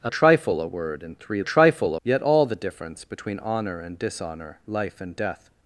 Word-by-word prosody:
A 120 - -3
trifle 160 - +5
a - - -4
word 80 -2 -7
in 80 -1 -14
three 100 -2 -5
trifle; 160 - +5
yet 130 +2 +1
all 150 0 +5
the 110 - -4
difference 80 -6 -10
between 100 -2 -9
honor 110 -6 -4
and 85 +1 -13
dishonor, 80 -7 -8
life 105 -3 -5
and 90 -2 -12
death. - - -6
100 Hz, 190 wpm, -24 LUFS, 85-120 Hz, -, trifle